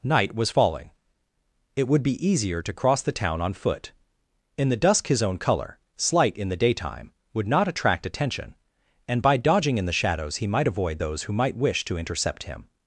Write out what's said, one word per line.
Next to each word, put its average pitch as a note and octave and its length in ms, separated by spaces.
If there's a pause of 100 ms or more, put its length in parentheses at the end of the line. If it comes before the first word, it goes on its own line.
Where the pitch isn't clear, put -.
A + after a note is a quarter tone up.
Night B2+ 300
was A2+ 160
falling. E2+ 440 (840)
It C3+ 120
would C#3+ 140
be C#3 240
easier G2+ 360
to G#2 120
cross C3 280
the - 100
town E2 300
on F#2+ 120
foot. - 380 (640)
In C#3 120
the B2 60
dusk F3 320
his A#2+ 140
own F#2 160
color, - 400 (180)
slight D#3 420
in G2 100
the F#2 80
daytime, E2+ 560 (220)
would G#2 140
not F3 200
attract G#2 380
attention, - 500 (520)
and A#2+ 140
by C#3 160
dodging D3 400
in F#2+ 80
the F2 60
shadows D#2 460
he G#2+ 100
might C3 200
avoid F2 320
those D#2 260
who - 80
might A#2+ 240
wish A#2 300
to F2 120
intercept - 460
him. A1+ 240 (180)